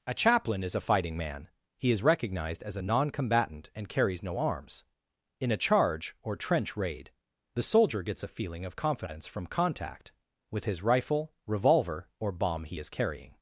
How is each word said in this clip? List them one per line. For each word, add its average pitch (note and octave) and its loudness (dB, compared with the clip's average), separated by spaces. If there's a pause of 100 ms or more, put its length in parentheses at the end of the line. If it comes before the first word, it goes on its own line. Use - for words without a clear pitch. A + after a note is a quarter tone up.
A B2+ -4
chaplain A3 2
is F#2 -2
a G2+ 0
fighting F2+ 2
man; D2+ -4 (300)
he B2+ 2
is G#2+ 2
recognized F#2 0
as G#2 -6
a G2 -4
non A#2 0
combatant A2 0
and G#2+ -8
carries G2 0
no F#2 -4
arms. F2+ -4 (560)
In A#2+ 0
a G#2+ 2
charge F#2 2
or G#2+ -4
trench - 0
raid E2+ -4 (420)
the A#2+ 0
soldier D3+ 4
gets F#2 -4
a - -8
feeling F2 -6
of F2+ -8
confidence F2+ -4
from F#2 -6
contact - -4 (380)
with G#2+ -4
his F2+ -2
rifle, C3 0 (120)
revolver, G#2 2 (120)
or G#2+ -2
bomb E2+ -2
he D#2 -8
is D2 -6
carrying. D2+ -4